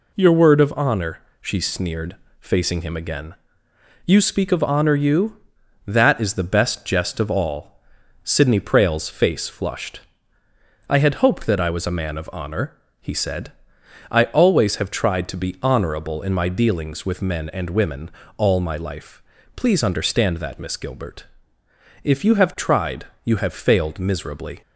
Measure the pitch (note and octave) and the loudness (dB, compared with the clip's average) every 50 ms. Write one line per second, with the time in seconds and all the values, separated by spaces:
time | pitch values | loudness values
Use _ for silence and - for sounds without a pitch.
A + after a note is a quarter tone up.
0 | _ _ _ - F#3 F3 E3 E3 E3 D#3 D3 D3 D3 C#3+ - - C#3+ C3+ A2+ G2 | _ _ _ 4 6 6 8 8 8 8 8 8 6 2 2 -2 0 0 0 0
1 | E2+ E2 E2 - _ _ _ _ - - - F#2 - - - - F#2+ F2 D#2+ E2 | -2 -4 -6 -10 _ _ _ _ -8 -4 -4 -4 -4 -4 -6 -4 -4 -4 -4 -4
2 | E2 F2 - _ _ _ _ _ - - G2+ F#2 E2+ - F2+ E2+ E2 D#2+ E2 D#2+ | -6 -8 -10 _ _ _ _ _ -4 0 0 0 0 0 -4 -4 -4 -6 -8 -8
3 | E2 E2+ D#2 C#2+ D2+ D#2+ - _ _ _ _ _ _ _ _ _ _ _ _ _ | -8 -8 -10 -10 -10 -14 -18 _ _ _ _ _ _ _ _ _ _ _ _ _
4 | - - F#3 G#3 F#3+ - - G3+ F#3+ - F#3 E3 D#3 C3+ C#3+ D3 D#3 D#3 D3 C#3+ | 2 4 4 4 4 2 -2 -2 0 0 0 0 0 0 0 2 2 2 2 2
5 | D3 C#3+ D3 E3 G#3 A3 - _ _ _ _ _ _ _ _ _ _ - G2+ A2+ | 2 2 2 2 0 -2 -6 _ _ _ _ _ _ _ _ _ _ 0 2 4
6 | A#2 C3+ - - A2+ G2 - - F2 F2+ - G#2 A#2 - - - _ - G2 F2+ | 4 4 2 2 -2 -4 -2 -4 -2 2 2 2 2 2 -2 -10 _ -2 -2 -2
7 | F2+ - - - G#2+ G2 F2+ F#2+ F2 D#2 D2 D2 - - _ _ _ _ - _ | -2 -2 -4 -4 -2 -2 0 -2 -2 -2 -4 -8 -12 -16 _ _ _ _ -20 _
8 | _ _ _ _ _ - - - C#3+ B2+ A#2 G2 - - - B2 G2+ F2 D#2 D#2 | _ _ _ _ _ -4 2 2 4 4 4 2 0 2 4 4 4 4 0 -4
9 | - - - - - F2+ D#2+ - - - - - F#2+ D#2 B1 - - - - - | -8 -10 -2 0 0 0 0 -4 -10 -12 -8 -6 -6 -6 -6 -8 -12 -14 -14 -18
10 | - _ _ _ _ _ _ _ _ _ _ _ _ _ _ _ _ - - C#3 | -20 _ _ _ _ _ _ _ _ _ _ _ _ _ _ _ _ 0 2 4
11 | D3 D3 C#3 - - C4+ G3 - - - G#2 F2+ F2 E2+ E2+ E2+ - F2 F2 E2+ | 4 2 2 4 2 2 2 2 0 0 0 2 0 -2 -2 -2 -4 -4 -4 -4
12 | D#2+ D#2 D2+ D#2 D#2 - - F2 D2 D2 D2+ E2+ C3 D3+ _ _ _ _ _ _ | -4 -6 -6 -8 -10 -10 -10 -10 -10 -6 -4 -6 -6 -6 _ _ _ _ _ _
13 | _ - D2+ - - - C#2+ D#2+ G#2 - - _ _ _ _ _ _ _ - - | _ -8 -6 -6 -6 -6 -6 -8 -10 -12 -16 _ _ _ _ _ _ _ -20 -20
14 | - - - A#2 A#2 - - D3 F3 F#3+ F#3 C#3+ A2 G2+ - - G#2 G2 - - | -16 -2 0 0 0 2 4 4 4 6 6 4 2 2 0 -4 -6 -6 -4 -2
15 | - G#2+ F#2 F#2 F2+ - - F2+ F#2 F#2 - - - C3 C3 A#2+ F#2+ E2 D2+ D#2 | 0 0 0 0 -4 -4 -6 -4 -4 -6 -6 -2 0 2 2 2 2 0 -2 -4
16 | D#2+ D#2+ D#2 D#2 - G2 F#2+ F2+ F2 F2+ F2+ G#2 A#2 A2+ F#2+ E2+ D#2 D#2 D2+ - | -6 -6 -6 -4 -2 -2 0 0 0 -2 0 2 0 2 0 -2 -6 -8 -10 -8
17 | - F#2+ F2+ - G2 F#2+ F2+ E2 D#2 D#2 - F#2 F#2 E2+ F2 G#2+ G#2 D#2+ C#2 C2+ | -6 -6 -4 -4 -4 -4 -4 -4 -6 -8 -8 -8 -6 -2 0 0 0 0 -4 -8
18 | D#2 F2 - - - - - - G#2+ G2+ F#2 F#2 F2+ E2 D#2+ D#2+ E2 D2 D2 D2+ | -12 -14 -16 -20 -20 -20 -6 0 2 2 2 2 0 -2 -4 -6 -6 -8 -10 -12
19 | - - - _ _ _ _ _ _ _ _ - - B3 G#3 E3 - G2+ F2 - | -14 -18 -20 _ _ _ _ _ _ _ _ -2 0 0 2 2 0 0 -2 -2
20 | F#2 - - A#2+ A2 F#2+ E2+ E2 E2+ C#2 B1+ - E2+ - - - - C#2+ C2 - | -4 -2 0 0 0 0 0 -4 -6 -8 -10 -10 -10 -10 -10 -10 -10 -10 -10 -10
21 | - - - - - - _ - _ _ _ _ _ _ _ _ _ _ - - | -12 -14 -14 -18 -20 -20 _ -20 _ _ _ _ _ _ _ _ _ _ -20 -8
22 | - D3 C#3 - - G#3 A3+ G3+ G3 - - - - - D3+ G#2+ E2+ D2+ C2+ - | -2 -2 -2 2 2 2 4 4 2 0 0 -8 -2 0 0 0 0 -4 -8 -10
23 | - - _ _ _ A#2 A2+ G2 G2+ F2+ - - - - A2+ F#2 D#2 D#2 D#2 - | -12 -18 _ _ _ -2 0 0 0 -4 -6 -2 2 2 2 4 2 -2 -4 -4
24 | F#2 G2 F#2+ F2 - D2+ D2 D2 C#2+ D2 C#2+ - _ _ _ | -2 -2 -2 -4 -6 -10 -10 -10 -10 -12 -12 -14 _ _ _